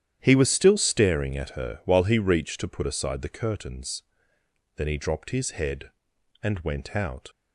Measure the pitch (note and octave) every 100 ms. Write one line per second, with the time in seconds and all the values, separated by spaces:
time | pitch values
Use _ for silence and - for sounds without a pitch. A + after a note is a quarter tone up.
0 | _ _ - C3 C3 - F#3 G#3 - -
1 | G2 D#2 C2+ C#2 C2+ - B1 - - F#2
2 | F#2 A#2 F#2+ F2 C#2 - F#2 - C#2+ -
3 | C#2 C2+ - - A2+ G2+ C#2 B1+ C2+ -
4 | _ _ _ _ _ _ _ - D2+ D2
5 | - D#2 - B2+ C3 - D2 C2+ - _
6 | _ _ _ _ G#2 G2 D#2+ C#2+ - G2+
7 | F2+ C2 - _ _